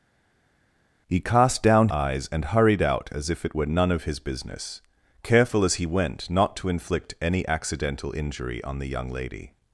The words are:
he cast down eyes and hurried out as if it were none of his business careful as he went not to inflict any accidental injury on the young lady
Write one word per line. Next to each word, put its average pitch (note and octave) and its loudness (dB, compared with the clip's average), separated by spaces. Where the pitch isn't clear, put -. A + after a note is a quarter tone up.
he F2+ 0
cast B2 4
down A2 6
eyes C#2 -2
and D#2 -2
hurried G#2+ 4
out C#2 0
as C#2+ -6
if E2+ -4
it - -4
were D2+ -2
none F2+ 2
of E2+ -2
his D2+ -6
business - -10
careful A#2 4
as F2+ 2
he F2 -4
went E2 -4
not F#2+ 2
to - -6
inflict F2 -4
any F2 0
accidental D2+ -6
injury B1+ -6
on C2+ -8
the C#2 -8
young B1+ -8
lady B1+ -10